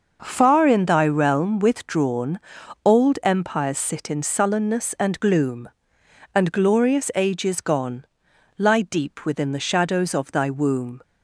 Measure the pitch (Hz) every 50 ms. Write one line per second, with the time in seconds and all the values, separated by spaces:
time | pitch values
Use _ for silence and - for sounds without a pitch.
0 | _ _ _ _ - - - - 247 262 285 320 320 294 240 208 185 175 175 156
1 | 156 151 147 151 147 143 139 139 165 202 220 202 196 226 240 - - - - 165
2 | 143 131 120 120 120 135 170 208 _ - - - - - - _ _ 202 214 240
3 | 254 277 277 - - 196 190 190 175 - - 160 143 139 139 - - - 165 151
4 | _ - 156 151 147 - - - 202 202 208 214 214 214 220 240 - - - -
5 | 202 196 180 - - 208 190 165 143 127 120 120 120 - _ _ _ _ _ _
6 | _ _ _ - - _ _ 196 196 165 - 202 190 196 208 226 240 247 269 285
7 | - - - 190 190 196 190 180 - 190 185 - _ - 156 135 131 127 123 123
8 | - _ _ _ _ _ _ _ _ _ _ - 196 208 220 226 208 - - 170
9 | 139 - _ - - 160 143 - 151 139 139 139 - - - 180 175 175 190 180
10 | 180 165 - 147 131 - - 151 135 139 135 135 147 143 135 127 123 123 120 127
11 | - _ _ _